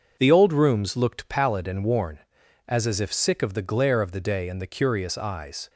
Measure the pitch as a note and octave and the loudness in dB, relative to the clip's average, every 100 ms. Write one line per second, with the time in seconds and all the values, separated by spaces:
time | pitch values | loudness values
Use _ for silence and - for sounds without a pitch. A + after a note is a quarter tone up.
0 | _ _ C3 E3+ G3 D3 D3 A2 G2 B2 | _ _ 6 8 6 6 4 2 0 0
1 | A#2+ - - - C3+ G2 F2+ F#2+ G#2 A#2+ | -2 -2 -6 -2 0 -2 -4 -4 0 0
2 | E2+ D2 _ _ _ _ - A#2+ A2+ G2+ | -2 -10 _ _ _ _ -4 -2 0 -2
3 | G2+ - - F3+ A2+ G2 F#2 A2 C#3 A#2+ | -4 -2 -2 0 -2 -4 -4 0 2 2
4 | G2 F#2+ F#2 G2 F2+ F#2 F#2 - C3+ A2 | 0 -4 -4 -4 -4 -6 -8 -2 0 0
5 | F2+ - G#2 F2 D2 - - | -4 -6 -6 -8 -10 -14 -16